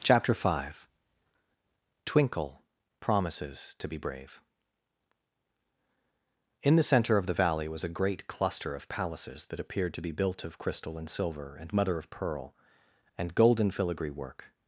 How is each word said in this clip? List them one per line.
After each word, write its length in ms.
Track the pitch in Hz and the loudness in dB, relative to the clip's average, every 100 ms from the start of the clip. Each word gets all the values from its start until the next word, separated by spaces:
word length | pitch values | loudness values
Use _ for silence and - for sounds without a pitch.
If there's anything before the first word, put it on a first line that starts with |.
Chapter 300 | - 123 - | 6 4 4
five 540 | 113 98 78 69 - - _ _ _ _ _ _ _ _ _ _ _ | 2 2 0 -4 -12 -20 _ _ _ _ _ _ _ _ _ _ _
Twinkle 580 | - 151 135 - 71 71 _ _ _ _ | 2 2 4 0 -6 -8 _ _ _ _
Promises 760 | - 104 87 - 76 69 - - | 2 2 2 -4 -8 -8 -12 -8
to 100 | 85 | -8
Be 100 | 78 | -6
Brave 440 | 71 67 67 - _ _ _ _ _ _ _ _ _ _ _ _ _ _ _ _ _ _ _ _ _ _ | -6 -8 -12 -20 _ _ _ _ _ _ _ _ _ _ _ _ _ _ _ _ _ _ _ _ _ _
IN 120 | 143 | 4
the 60 | 165 | 6
center 360 | 151 127 113 104 | 6 4 6 2
of 100 | 92 | 2
the 80 | |
valley 320 | 87 90 78 78 | 2 2 2 -2
was 160 | 80 | -4
a 160 | 87 85 | -4 0
great 280 | 98 92 - | -2 -2 -10
cluster 480 | - 92 - 78 | -2 -2 -2 -6
of 140 | 71 - | -8 -8
palaces 560 | - 90 80 - 65 - | -4 -4 -4 -8 -8 -8
that 140 | 82 | -8
appeared 320 | - 98 87 | -6 -2 -2
to 100 | - | -4
be 80 | 82 | -6
built 320 | 78 98 92 | -2 -2 -2
of 140 | 82 - | -10 -6
crystal 400 | - - 85 80 | -4 -4 -6 -8
and 140 | 80 | -4
silver 440 | - 87 76 71 | -2 -2 -4 -10
and 160 | 73 82 | -12 -2
mother 240 | 101 95 85 | 0 2 0
of 100 | - | -6
pearl, 460 | - 92 73 67 _ _ _ _ _ _ - | -6 -4 -4 -8 _ _ _ _ _ _ -6
and 160 | 87 | -2
golden 360 | 85 117 113 104 | 6 6 6 2
filigree 420 | - 90 82 78 | 0 -2 -2 -4
work. 420 | 71 65 - - _ | -6 -10 -12 -20 _